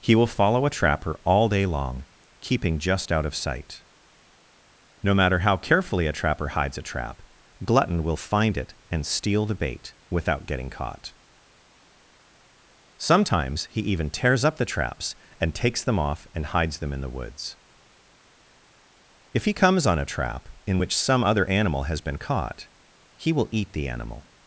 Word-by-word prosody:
He 115 - +6
will 120 +1 +6
follow 120 +3 +3
a 145 - +2
trapper - - +1
all 100 +5 +6
day 100 -2 +2
long, 70 -5 -4 0.4
keeping 80 -1 0
just 95 +4 0
out 80 -2 +2
of 75 - -5
sight. - - -6 1.2
No 100 - +4
matter 95 -2 +5
how 100 +1 +4
carefully 155 - +2
a - - 0
trapper 75 - -1
hides - - -2
a - - -11
trap, - - -7 0.4
Glutton 85 -2 +3
will 80 -1 -1
find 105 +2 +1
it - - -6 0.2
and 80 -4 -3
steal 105 +7 +1
the 110 0 -3
bait - - -6 0.2
without - - -1
getting 65 0 -6
caught. - - -9 1.8
Sometimes 75 +6 +3
he 110 - -3
even 95 -7 -2
tears 125 - +3
up 155 +1 +3
the - - 0
traps - - -3 0.2
and 80 -2 -1
takes 120 +5 0
them 110 -7 +1
off 75 +2 -3
and 75 -3 -5
hides 80 -2 0
them 70 -4 -6
in 70 - -6
the 65 - -7
woods. 65 -1 -9 1.8
If - - 0
he 210 - +2
comes 185 -4 +5
on 85 -7 +4
a 70 - -2
trap - - -5 0.2
in 95 -1 +1
which 90 -2 +1
some 130 -2 +4
other 100 -3 +4
animal 95 -8 +2
has 80 0 -4
been - - -5
caught, - - -4 0.5
he 160 - 0
will 130 -8 +1
eat 105 -4 -3
the 75 -3 -4
animal. - - -10
95 Hz, 170 wpm, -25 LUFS, 75-110 Hz, 1.8 s, He